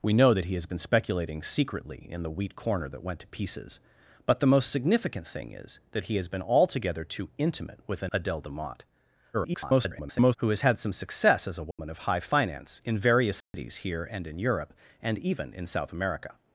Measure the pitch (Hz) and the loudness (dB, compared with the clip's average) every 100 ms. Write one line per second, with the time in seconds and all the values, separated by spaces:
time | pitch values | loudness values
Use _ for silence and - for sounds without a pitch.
0 | 107 110 131 98 87 90 - 87 - 113 | 4 6 8 6 2 -4 -2 -4 2 2
1 | - 90 82 78 - - 139 95 - - | 4 -2 -2 -2 0 0 0 -4 -8 -14
2 | - 87 82 80 101 - 117 95 71 69 | -8 -6 -4 -2 -4 -4 -2 0 -2 -6
3 | 90 85 - - 98 - - - _ _ | -6 -8 -10 -4 -2 -2 -6 -14 _ _
4 | _ _ - 123 135 139 - 139 139 226 | _ _ 0 4 6 6 4 2 2 2
5 | - 98 - - 58 50 - - _ 110 | 0 -6 -8 -10 -10 -12 -12 -14 _ -6
6 | 95 104 90 95 95 127 180 135 95 82 | 0 -2 0 -6 2 4 4 2 -2 -2
7 | 80 - 95 - 156 - - - - 95 | -6 -6 -8 -2 -2 -2 -8 -10 -6 -4
8 | 92 95 90 80 73 73 73 - - _ | -2 -2 -2 -4 -6 -8 -8 -10 -20 _
9 | _ _ _ 110 90 175 - 131 95 - | _ _ _ -4 -2 -2 2 2 2 -4
10 | 73 - 127 123 113 107 139 113 107 - | -6 4 4 4 2 4 4 2 -2 -2
11 | 92 - 214 107 - 85 76 - 78 80 | -2 4 4 4 0 -4 -8 -10 -10 -6
12 | - 90 - 147 110 69 - - - 110 | -2 -2 2 2 2 -4 -10 -8 -4 2
13 | 120 120 117 92 _ - 60 - 95 82 | 4 4 4 -2 _ -12 -8 -6 -4 -4
14 | 85 101 80 80 120 95 73 _ - _ | -6 -8 -8 -4 0 -2 -4 _ -20 _
15 | 117 107 180 170 69 - 87 - 73 85 | -4 -2 -2 -4 -6 -6 -4 -4 -4 -2
16 | 95 76 - - _ | -2 -4 -8 -18 _